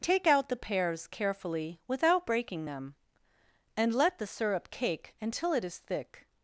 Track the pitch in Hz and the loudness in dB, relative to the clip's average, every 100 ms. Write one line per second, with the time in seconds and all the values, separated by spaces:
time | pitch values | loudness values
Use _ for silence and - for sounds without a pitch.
0 | - 370 359 285 269 247 - 196 180 165 | 2 4 6 4 4 -4 -2 0 0 -2
1 | - - 202 196 175 165 156 175 - 262 | -10 -2 -2 -2 -4 -2 -4 -8 -6 0
2 | 320 359 - 226 233 170 156 139 135 143 | 4 2 2 -2 -2 -6 -6 -8 -10 -14
3 | _ _ _ _ _ _ _ - 226 233 | _ _ _ _ _ _ _ 0 0 4
4 | 330 - 202 - 214 190 - - 233 160 | 2 2 -10 -2 -2 -2 -4 -4 -2 -2
5 | - _ 220 - 349 294 180 - _ 165 | -8 _ -8 -4 0 0 -2 -10 _ -6
6 | 123 - _ _ | -6 -18 _ _